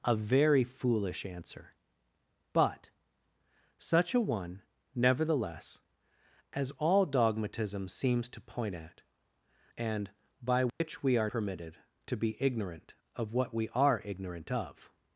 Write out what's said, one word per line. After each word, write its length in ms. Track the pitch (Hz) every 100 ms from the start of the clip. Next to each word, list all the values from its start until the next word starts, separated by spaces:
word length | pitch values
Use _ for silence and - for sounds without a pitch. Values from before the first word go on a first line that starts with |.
A 120 | -
very 480 | 110 107 131 151 139
foolish 600 | 123 - 127 113 98 87
answer; 500 | 95 90 - - 82 _ _ _ _ _ _ _ _
but 360 | 165 135 - - _ _ _ _ _ _ _ _ _
such 360 | - 165 -
a 60 | 247
one, 400 | 147 107 87 98 _ _ _
nevertheless, 840 | 123 127 131 156 147 92 - - - _ _ _ _ _ _ _
as 180 | 143 135 -
all 260 | 156 196
dogmatism 840 | 180 135 113 110 107 - 107 98 95
seems 420 | - 131 123 117
to 120 | -
point 340 | - - 110
at, 260 | 87 80 - _ _ _ _ _ _ _ -
and 320 | 117 107 101 _ _ _
by 220 | 120 123
which 400 | 127 - 165 -
we 140 | 139 120
are 120 | 107
permitted 500 | 117 104 90 82 - _ _ -
to 100 | 113
be 200 | 113 -
ignorant 520 | 135 117 95 80 - - _ -
of 180 | 107
what 200 | 117 123
we 140 | 113 110
are 320 | 123 143 110
ignorant 460 | 101 92 92 85 82
of. 400 | 123 80 - - _ _